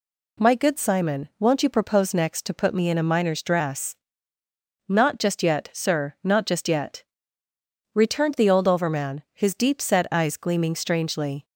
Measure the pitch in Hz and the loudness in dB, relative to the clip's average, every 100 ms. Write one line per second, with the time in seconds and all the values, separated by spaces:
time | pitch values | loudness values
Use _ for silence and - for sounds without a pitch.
0 | _ _ _ - 220 247 294 294 - 190 | _ _ _ 0 2 4 0 0 -2 0
1 | 165 143 147 _ 214 269 277 226 202 208 | 0 -4 -8 _ 0 2 2 0 2 0
2 | 190 185 160 - - 170 196 - 175 170 | 2 0 -2 -4 -10 -2 -2 0 -2 0
3 | 160 165 175 156 - 170 147 139 - - | 0 0 -2 -4 -2 -2 -2 -6 -10 -12
4 | _ _ _ _ _ _ _ _ - 196 | _ _ _ _ _ _ _ _ -2 2
5 | 226 - 202 - 170 151 - - - 160 | 2 0 -4 0 0 0 -4 -6 -2 -2
6 | 143 _ 185 208 202 175 - 156 135 - | -4 _ 0 0 0 -4 -2 -2 -4 -14
7 | _ _ _ _ _ _ _ _ _ 208 | _ _ _ _ _ _ _ _ _ 0
8 | 226 - 302 277 208 190 190 180 170 156 | 2 2 -2 2 4 4 4 2 0 -2
9 | 139 139 _ _ 202 - 247 285 - 185 | -4 -8 _ _ -2 0 -2 0 0 0
10 | 175 165 156 - 175 170 165 160 - 170 | 2 0 -2 -2 -2 0 0 -2 -2 -2
11 | 160 - 147 139 _ | -2 -4 -4 -6 _